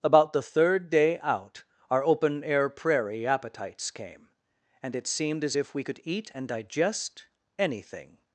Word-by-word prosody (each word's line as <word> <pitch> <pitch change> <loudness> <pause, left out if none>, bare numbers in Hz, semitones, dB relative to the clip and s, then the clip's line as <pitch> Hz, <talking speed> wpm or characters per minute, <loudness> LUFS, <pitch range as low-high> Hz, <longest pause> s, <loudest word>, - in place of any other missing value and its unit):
About 155 0 +7
the - - +2
third 175 +5 +3
day 160 +1 +5
out - - -3 0.3
our 130 +1 +3
open 150 -2 +2
air 140 -2 +2
prairie 115 -7 -1
appetites 135 0 -3
came, - - -15 0.5
and 130 -1 -7
it 125 - -6
seemed 155 -1 -1
as 145 -2 0
if 145 0 -2
we 140 - -3
could 135 - -8
eat 195 +7 -5
and 130 -1 -8
digest 125 - -2 0.3
anything. - - -4
150 Hz, 160 wpm, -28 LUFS, 135-160 Hz, 0.5 s, About